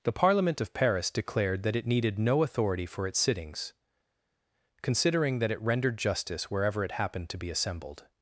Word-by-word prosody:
The 120 - +1
Parliament 180 - +4
of 110 - -4
Paris - - +2
declared 95 -3 -1
that 110 +2 -1
it 120 - -2
needed 120 -3 +1
no 125 +7 +3
authority 105 - 0
for 95 +1 -5
its 95 - 0
sittings, 80 -3 -1 1.1
considering 145 0 +2
that 115 -1 +1
it 110 - -4
rendered 120 +1 +1
justice - - -2
wherever 100 0 0
it 95 - -8
happened 95 -5 -4
to 95 - -8
be 85 - -7
assembled. 80 -3 -4
110 Hz, 175 wpm, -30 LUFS, 95-125 Hz, 1.1 s, Parliament